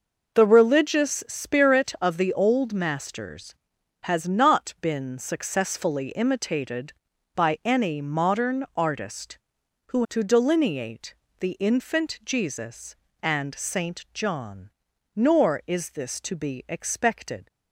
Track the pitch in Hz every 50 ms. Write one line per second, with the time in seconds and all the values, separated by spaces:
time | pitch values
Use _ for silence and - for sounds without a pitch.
0 | _ _ _ _ _ _ _ 233 220 202 220 233 226 226 269 311 311 - - 302
1 | 294 269 - - - - - - - - - 285 277 277 262 262 277 - - -
2 | 180 180 170 165 190 190 - - 190 214 240 262 269 226 208 190 175 160 147 135
3 | - - - - 107 87 76 85 - - - _ _ _ _ _ _ _ _ _
4 | - - 175 165 165 180 185 208 262 302 285 - _ - - _ - 165 151 139
5 | 135 131 127 127 - - 170 - - - - 190 190 - - - - 175 147 139
6 | 135 123 - - 233 262 269 240 - - 170 151 131 - 123 123 131 151 - _
7 | _ _ _ _ _ _ _ - 170 156 156 - _ 233 254 262 226 175 151 147
8 | 143 143 151 160 170 185 202 220 240 247 254 262 269 _ _ - 165 160 147 123
9 | 101 104 - - - _ - _ _ _ _ _ _ _ _ _ _ _ - 254
10 | 233 - - 226 214 190 240 233 240 277 330 330 302 208 147 131 117 110 113 -
11 | - - _ _ _ _ _ _ - 185 - _ 196 214 240 254 - - - 320
12 | 330 - - - _ - 262 247 202 147 - - 113 113 - - - - - _
13 | _ _ _ _ - 160 156 147 143 143 139 - - - - 196 170 170 175 -
14 | - _ _ - 220 208 170 143 120 107 98 98 92 104 _ _ _ _ _ _
15 | _ _ _ 208 233 294 339 320 247 170 147 - _ - 175 180 165 - _ 151
16 | 131 123 - - - - 190 156 156 143 131 123 - - 165 - - - - -
17 | - 233 214 - - - 120 95 101 _ _ _ _ _